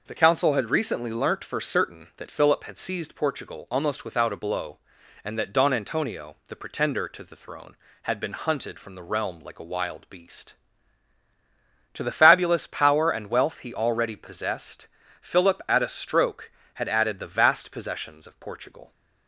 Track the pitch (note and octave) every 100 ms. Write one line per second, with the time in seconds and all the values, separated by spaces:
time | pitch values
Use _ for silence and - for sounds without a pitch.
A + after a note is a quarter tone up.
0 | - B2 E3 E3 E3 C#3+ A2+ D3+ A3 A#2+
1 | A#2+ A2+ C#3+ F#3 - A#2 - F3 - E2
2 | E2 - - - D3 C#3+ - G2 - F#3
3 | D#3 - C#3+ - F2 D#2+ - C3 D3+ C3+
4 | A#2 B2 A#2 G2 G#2 G2+ D#2 D2 _ _
5 | - - G#2 A2 G2 C3 C#3 B2 G#2 D#3+
6 | C#3+ F2 D2+ - _ - F#2+ - D3+ A2+
7 | F2 - F2 - - E2 E2 _ _ _
8 | - G#2+ G#2 G2 - D3 G2+ F2 - F#2
9 | F2 G#2+ G#2 E2+ D#2+ F2 E2+ F2+ F2+ D#2
10 | _ F2+ E2+ - - - _ _ _ _
11 | _ _ _ _ _ _ _ _ _ -
12 | B2 - D#3+ F3 F3 E3+ - - C#3+ D3
13 | D#3+ A2+ G#2 A#2+ D3 - B2 G#2 A#2 A#2
14 | A#2 G#2 - F#2+ F#2+ A#2 - - - _
15 | _ - - F3 F#3 F#3 - A#2+ B2 -
16 | - E3 A#2+ - - _ _ - A2+ A2
17 | A2 G2+ F2+ F#2 A#2+ C#3 - B2 G2+ F#2
18 | - D#2 - _ G#2+ F2+ D2+ - - _
19 | _ _